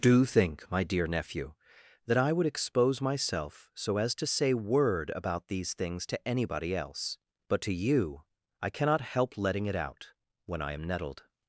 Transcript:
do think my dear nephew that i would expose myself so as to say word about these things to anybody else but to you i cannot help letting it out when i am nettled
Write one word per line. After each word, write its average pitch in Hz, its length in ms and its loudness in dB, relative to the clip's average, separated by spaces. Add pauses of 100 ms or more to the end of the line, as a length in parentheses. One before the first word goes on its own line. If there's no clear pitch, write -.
do 123 240 8
think 90 460 2
my 90 120 0
dear 87 220 0
nephew 78 480 -4 (540)
that 117 100 4
i 135 160 2
would 170 140 2
expose 127 540 2
myself 131 760 -4
so 101 220 -2
as 117 180 0
to - 100 -4
say 135 300 2
word 107 600 2
about 87 320 -4
these 92 280 -4
things 87 320 -4
to - 200 -6
anybody 92 480 -2
else - 440 -6 (280)
but 98 140 2
to 101 120 -2
you 90 500 0 (380)
i 98 80 -2
cannot 147 320 0
help 127 360 -2
letting 101 280 0
it 98 100 -2
out - 380 -8 (320)
when 85 160 -6
i 71 100 -4
am 78 160 -6
nettled 85 360 -6 (240)